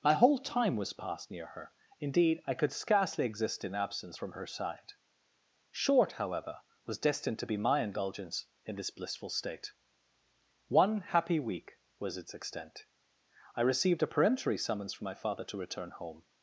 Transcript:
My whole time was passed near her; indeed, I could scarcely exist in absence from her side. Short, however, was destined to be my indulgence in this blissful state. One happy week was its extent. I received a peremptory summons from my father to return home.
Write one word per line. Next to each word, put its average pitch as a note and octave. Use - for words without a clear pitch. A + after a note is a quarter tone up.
My D3+
whole A#3+
time A3
was G2+
passed -
near E2+
her; -
indeed, D#3+
I C3
could -
scarcely G3
exist G#2+
in G2
absence G2+
from G2
her F#2
side. -
Short, -
however, F2
was A2
destined C#3
to -
be G#2+
my B2
indulgence G2
in G2+
this G2
blissful -
state. -
One G3+
happy E3+
week G#2+
was G2
its F2+
extent. -
I B2
received E3+
a D#3+
peremptory D#3
summons G2+
from -
my F#2+
father G2+
to G2
return F2+
home. E2